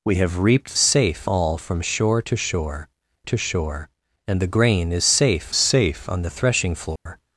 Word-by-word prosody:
"We 105 -3 0
have 90 -1 -1
reaped 115 +8 +2
safe - - +3
all 85 -4 -1
from 85 0 -6
shore 110 +6 0
to 120 - -4
shore 80 -7 -5 0.3
to - - -3
shore, 75 -4 -5 0.4
And 95 -2 -2
the 95 - 0
grain 95 -4 +1
is 85 0 -2
safe - - +3
safe - - +2
on 90 -1 -4
the 85 - -5
threshing 105 -8 0
floor." 80 -1 -11
90 Hz, 170 wpm, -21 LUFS, 85-105 Hz, 0.4 s, safe